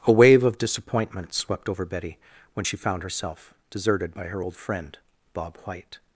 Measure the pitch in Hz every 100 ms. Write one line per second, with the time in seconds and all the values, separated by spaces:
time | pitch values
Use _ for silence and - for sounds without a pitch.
0 | - 110 123 135 123 - 113 - - 113
1 | 110 95 82 - - 95 - 92 87 90
2 | 85 - _ - _ - 98 104 110 90
3 | 92 - 87 78 - _ _ 104 101 98
4 | 87 92 87 98 90 87 - 95 76 -
5 | _ _ _ 87 82 - - 90 _ -
6 | _